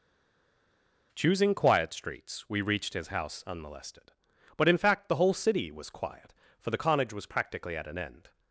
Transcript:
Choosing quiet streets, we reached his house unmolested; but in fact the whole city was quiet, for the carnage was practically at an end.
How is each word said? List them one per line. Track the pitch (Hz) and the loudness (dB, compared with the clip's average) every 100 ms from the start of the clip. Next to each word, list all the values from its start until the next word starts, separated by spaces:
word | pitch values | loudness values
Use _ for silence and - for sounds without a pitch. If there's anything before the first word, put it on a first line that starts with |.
| _ _ _ _ _ _ _ _ _ _ _ | _ _ _ _ _ _ _ _ _ _ _
Choosing | - 156 185 202 | 0 2 4 2
quiet | 196 139 95 82 | 4 6 6 2
streets, | - - 65 - - - | -6 -10 -12 -14 -16 -4
we | 107 | -2
reached | 101 104 - | 2 0 0
his | 92 80 | -6 -4
house | 95 76 - - | -6 -6 -10 -10
unmolested; | 87 76 69 - - _ _ _ _ _ - | -10 -10 -12 -14 -20 _ _ _ _ _ 0
but | 156 | 2
in | 175 | 4
fact | 208 190 _ | 4 2 _
the | 147 | 2
whole | 185 | 2
city | 190 226 190 85 | 4 0 0 -4
was | 76 73 | -10 -14
quiet, | - 69 62 - _ _ _ | -8 -8 -10 -20 _ _ _
for | - | -6
the | 107 | -2
carnage | 160 147 123 | 2 2 0
was | 104 | -4
practically | - 127 - 92 90 80 | -6 -6 -4 -8 -6 -6
at | 76 | -6
an | 87 | -8
end. | 76 64 - _ _ | -8 -10 -20 _ _